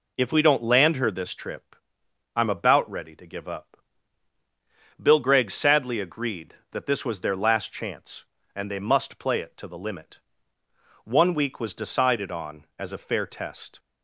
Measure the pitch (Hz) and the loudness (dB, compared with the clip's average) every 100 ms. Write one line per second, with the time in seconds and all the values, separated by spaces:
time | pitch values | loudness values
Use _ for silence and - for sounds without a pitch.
0 | _ - 127 160 151 135 117 123 151 143 | _ -4 0 4 4 4 4 4 4 2
1 | 123 92 90 - 98 76 _ _ _ _ | -2 -2 -6 -6 -8 -10 _ _ _ _
2 | _ _ _ - 113 95 123 139 - 92 | _ _ _ -2 0 2 4 4 2 -8
3 | 80 78 87 87 82 82 _ _ _ _ | -10 -16 -12 -10 -8 -10 _ _ _ _
4 | _ _ _ _ _ _ _ _ _ - | _ _ _ _ _ _ _ _ _ -2
5 | 104 151 123 135 107 - 147 151 127 117 | 4 4 6 2 2 0 2 2 0 -4
6 | 92 - 117 92 82 - _ 104 - 143 | -4 -6 -6 -6 -12 -20 _ -8 -4 -2
7 | 127 101 104 95 107 110 - - 107 76 | -2 -4 -4 0 2 0 -2 -10 -10 -10
8 | - - _ _ _ 101 101 98 104 135 | -16 -20 _ _ _ -10 -6 -6 0 0
9 | - - 135 117 82 - 95 85 104 90 | -2 -8 -2 -2 -4 -14 -12 -8 -8 -8
10 | - - _ _ _ _ _ _ _ _ | -12 -20 _ _ _ _ _ _ _ _
11 | - 127 180 156 139 - 113 - 107 - | 0 2 4 2 -2 -2 -6 -6 -4 0
12 | 127 120 92 87 78 76 _ - 95 92 | 2 0 -4 -6 -8 -12 _ -12 -10 -10
13 | - 113 98 - 85 - - - _ _ | -4 -2 -2 -8 -10 -10 -18 -20 _ _